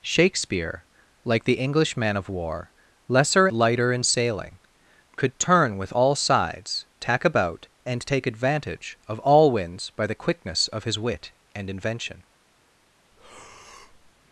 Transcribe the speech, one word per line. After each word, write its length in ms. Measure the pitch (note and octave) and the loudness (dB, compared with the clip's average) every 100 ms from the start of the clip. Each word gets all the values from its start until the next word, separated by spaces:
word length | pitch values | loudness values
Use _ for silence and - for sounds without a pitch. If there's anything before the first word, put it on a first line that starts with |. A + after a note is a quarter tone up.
Shakespeare, 800 | - - F3+ - - F#2 D#2+ - _ _ _ _ | -2 2 2 2 -4 -4 -4 -10 _ _ _ _
like 200 | A#2+ A#2 | -2 0
the 160 | - B2+ | 2 0
English 360 | C3+ D3 D#3 | 0 0 0
man 220 | - G#2+ G2+ | 0 -2 -2
of 100 | F#2+ | -4
war, 440 | F#2+ E2 E2 - _ _ _ - | -6 -6 -8 -10 _ _ _ 0
lesser 400 | B2+ D3 F#3+ F#3+ | 2 4 4 2
lighter 400 | A2+ A#2 A#2+ B2 | 4 2 2 0
in 120 | B2 | 0
sailing, 560 | A#2+ B2+ A#2+ G2+ - - _ _ _ _ _ - | 0 0 0 -4 -8 -18 _ _ _ _ _ -4
could 220 | C3 _ | -4 _
turn 400 | - F3+ C3+ G2 | 2 4 4 -2
with 120 | F#2+ | -4
all 240 | B2 C3 C#3+ | 2 2 2
sides, 720 | - B2+ E2+ E2 F#2 - - _ | 2 2 2 -6 -8 -10 -10 _
tack 240 | - B2 | -2 0
about, 440 | F3 B2 F2+ - - _ B2+ | 2 2 0 -4 -18 _ -8
and 160 | B2 | -6
take 240 | - C#3 B2+ | -2 -2 -2
advantage 720 | A2 B2+ D3+ G2+ E2 - - - | -2 -2 -2 -6 -10 -12 -18 -12
of 140 | G#2+ | -4
all 320 | C3+ D3 D#3 | 6 8 8
winds 400 | A#2 E2+ F2+ - | 4 -4 -10 -14
by 160 | - G#2 | -4 -4
the 100 | G#2+ | -2
quickness 480 | - E3+ F#2+ D#2+ - | -4 -4 -4 0 0
of 160 | A2 | 0
his 160 | A2+ G#2+ | -4 -4
wit 340 | A#2 - - _ _ | -4 -6 -12 _ _
and 160 | G#2 G2 | -12 -10
invention." 540 | F#2+ A2 A2+ - F2+ _ _ _ _ _ _ _ _ _ _ - - - - - C6+ - - - _ _ | -6 -6 -6 -10 -14 _ _ _ _ _ _ _ _ _ _ -20 -20 -20 -20 -20 -20 -20 -20 -20 _ _